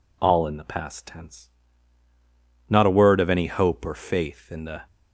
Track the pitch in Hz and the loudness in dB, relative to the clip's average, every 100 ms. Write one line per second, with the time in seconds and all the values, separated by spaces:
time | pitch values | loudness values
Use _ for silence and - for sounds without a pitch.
0 | _ _ 92 87 78 76 - 85 80 - | _ _ 0 2 0 -8 -10 -12 -12 -16
1 | - 85 78 - _ _ _ _ _ _ | -20 -20 -20 -20 _ _ _ _ _ _
2 | _ _ _ _ _ _ _ 104 101 95 | _ _ _ _ _ _ _ 2 4 6
3 | 101 98 87 90 85 - 92 85 - - | 6 6 2 0 -2 0 -2 -2 -10 -12
4 | - 95 78 - _ 80 80 78 - _ | -6 -4 -4 -12 _ -14 -12 -14 -18 _
5 | _ | _